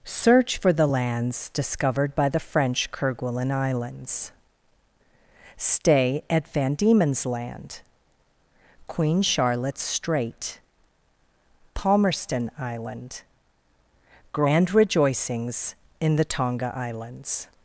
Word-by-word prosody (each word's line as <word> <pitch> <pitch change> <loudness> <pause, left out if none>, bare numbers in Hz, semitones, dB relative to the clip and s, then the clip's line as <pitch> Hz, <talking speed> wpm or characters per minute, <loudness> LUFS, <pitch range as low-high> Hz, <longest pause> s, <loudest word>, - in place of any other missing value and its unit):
Search 250 +1 +4
for 185 - +4
the 155 -2 +3
lands 125 -3 -2
discovered 140 0 -1
by 145 -3 +2
the 160 +4 -1
French 135 -6 0
Kerguelen 125 0 -3
Islands 125 - -4 1.2
Stay 140 -1 +3
at 160 -3 0
Van 140 -1 0
Diemen's 175 - +4
Land 120 -1 -7 1.1
Queen 165 +3 +1
Charlotte's 125 -7 +1
Strait 140 -8 -3 1.1
Palmerston 190 - +1
Island 120 +1 -9 1.1
Grand 155 +5 +3
rejoicings 135 - +2 0.3
in 155 -1 +2
the 160 +1 +3
Tonga 125 -4 -3
Islands. 120 -1 -6
135 Hz, 90 wpm, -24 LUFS, 125-160 Hz, 1.2 s, Search